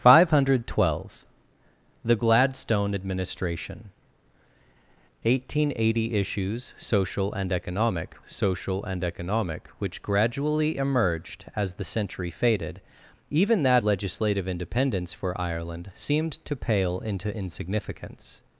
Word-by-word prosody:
Five 160 +8 +10
hundred 135 -5 +4
twelve - - 0 0.9
THE 120 +1 +4
GLADSTONE 115 -3 +3
ADMINISTRATION 95 +1 -4 1.4
eighteen 135 +5 +2
eighty 115 0 +1
issues, 100 +4 -1
social 100 -1 +1
and 95 -2 -2
economic 90 0 -1
social 95 0 -1
and 95 -3 -3
economic, 90 0 -3
which 100 -3 -4
gradually 140 +9 +1
emerged 120 -12 0
as 100 -4 -1
the 100 - -6
century 90 -1 -2
faded, 115 +1 0 0.5
even 195 +5 +3
that 125 -3 +5
Legislative 100 -1 +1
Independence 95 +1 -1
for 90 -1 -4
Ireland 85 +1 -5
seemed 155 +2 +1
to 145 - -2
pale 95 -8 0
into 105 0 -4
insignificance. 95 +1 -5
105 Hz, 105 wpm, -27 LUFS, 95-125 Hz, 1.4 s, Five